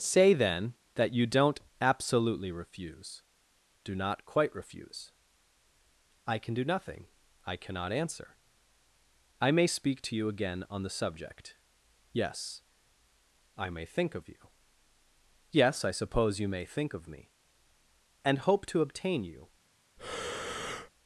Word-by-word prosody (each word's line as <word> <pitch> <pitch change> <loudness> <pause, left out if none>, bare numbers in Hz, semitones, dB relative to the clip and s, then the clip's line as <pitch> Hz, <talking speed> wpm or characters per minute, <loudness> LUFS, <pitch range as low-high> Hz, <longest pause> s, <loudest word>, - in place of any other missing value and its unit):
"Say 190 +1 +9
then, 105 - +1 0.2
that - - +2
you 120 -1 +4
don't 140 +4 +5 0.2
absolutely 115 -6 +2
refuse. 85 -1 -12 0.6
Do 100 - -7
not 95 +1 -3
quite - - +2
refuse?" - - -12 1.1
"I 115 -2 -1
can 115 +2 -6
do 125 +1 0
nothing. 190 +3 -3 0.4
I - - -4
cannot 90 -2 -6
answer." 160 +3 -4 1.0
"I 125 +3 +5
may 170 +3 +7
speak 140 -5 0
to 115 - -4
you 110 -1 0
again 100 -3 -4
on 100 -1 -5
the 95 - -5
subject?" 95 -5 -6 0.6
"Yes." - - -3 0.9
"I 95 -1 -4
may 85 -2 -9
think 175 - -2
of - - -9
you?" - - -22 1.0
"Yes, - - +5
I - - +2
suppose 110 -4 +1
you 105 - -1
may 90 -2 -4
think 145 -5 -4
of 85 -3 -12
me." 80 -2 -18 0.9
"And 135 0 +4
hope 190 +8 +3
to 170 - +1
obtain 155 - -1
you?" 85 -3 -15
115 Hz, 130 wpm, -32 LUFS, 95-140 Hz, 1.1 s, Say